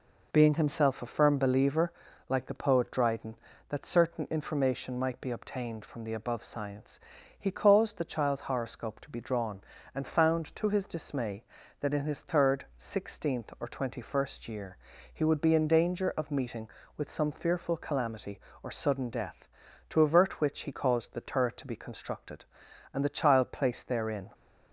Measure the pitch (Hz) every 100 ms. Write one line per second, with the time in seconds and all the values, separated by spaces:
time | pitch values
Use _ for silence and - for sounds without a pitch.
0 | _ _ _ 156 151 151 151 - 143 -
1 | 120 - 147 143 135 131 135 151 170 _
2 | - - _ 127 - 135 - 127 120 -
3 | 120 113 110 110 - - _ 143 - 180
4 | 165 - 156 160 - 147 135 127 - 127
5 | 131 123 131 117 - 127 120 110 - 120
6 | 113 110 120 120 - 117 104 101 - -
7 | - - - _ 196 - 208 202 226 -
8 | 165 - 143 139 - 127 117 - 113 -
9 | - 123 - 123 113 98 - - - 135
10 | 139 - 160 165 160 - 208 202 190 165
11 | - 139 113 101 _ - - _ 143 143
12 | 147 143 - 160 135 135 - - - 185
13 | - - 151 127 110 - 123 - 131 127
14 | - 139 139 - - 107 98 92 - -
15 | - - 156 156 160 160 156 160 175 180
16 | 185 - 147 143 123 117 110 - - -
17 | 147 - 151 - 170 175 - 165 - 139
18 | 117 110 - 101 - - - - 151 135
19 | 123 120 92 - - _ - - _ 160
20 | 151 165 185 - 143 - - - 135 123
21 | - - - 135 123 - 127 113 - 113
22 | - 110 - 78 - - - - - 139
23 | 143 - 156 131 123 - 131 - - 120
24 | 110 107 107 - _ _ _